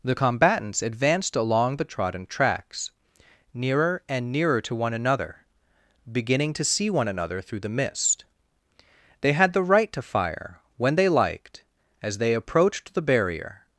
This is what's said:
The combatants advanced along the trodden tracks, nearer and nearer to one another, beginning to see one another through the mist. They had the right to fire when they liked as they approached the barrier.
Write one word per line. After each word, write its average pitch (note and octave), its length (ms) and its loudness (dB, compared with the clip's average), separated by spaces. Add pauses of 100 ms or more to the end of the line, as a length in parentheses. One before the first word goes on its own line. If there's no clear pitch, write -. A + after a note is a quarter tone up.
The B2+ 120 0
combatants B2 680 2
advanced C#3 540 -2
along A#2 400 2
the - 80 -6
trodden F#2 420 -6
tracks, - 640 -2 (640)
nearer C#3 540 0
and B2 240 -4
nearer C#3+ 300 2
to - 140 -6
one A#2 180 -2
another, A2+ 500 -2 (640)
beginning B2+ 440 0
to D#3 100 -4
see G#3 260 0
one C3 200 0
another F2+ 320 -4
through G#2+ 180 -10
the G#2 100 -6
mist. - 540 -2 (960)
They C#3+ 140 2
had F3+ 180 4
the F#3+ 120 2
right G3+ 280 4
to C#3 100 -8
fire - 600 -4 (160)
when C3 180 2
they F#3+ 140 4
liked F#2+ 540 0 (380)
as G#2 160 -6
they A#2 160 2
approached E3 600 0
the F3+ 80 -2
barrier. G2+ 640 -2 (140)